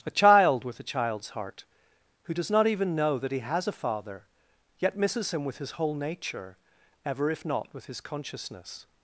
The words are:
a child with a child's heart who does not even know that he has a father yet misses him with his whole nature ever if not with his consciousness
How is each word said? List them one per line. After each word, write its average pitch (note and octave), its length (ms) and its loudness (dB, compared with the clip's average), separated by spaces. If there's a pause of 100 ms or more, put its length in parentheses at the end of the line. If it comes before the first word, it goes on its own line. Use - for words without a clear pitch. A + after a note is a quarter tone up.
a D#3 60 -6
child F#3 520 8
with B2 160 -8
a C3+ 40 -12
child's A#2 460 -2
heart G2 340 -10 (600)
who E3+ 100 -8
does D#3 160 -4
not G#3+ 180 4
even G3 280 0
know D3+ 240 2
that B2+ 120 -4
he C3+ 80 -2
has D3 280 -2
a G3+ 40 -2
father G#2+ 520 -6 (560)
yet F#3+ 180 0
misses G3+ 360 -2
him D3 120 -2
with C3+ 140 -6
his C#3 140 -10
whole D#3 220 -2
nature C#3+ 640 -8 (460)
ever C#3 260 -2
if D#3+ 140 -6
not C3+ 300 -4
with C3 120 -12
his B2+ 140 -12
consciousness - 840 -12 (180)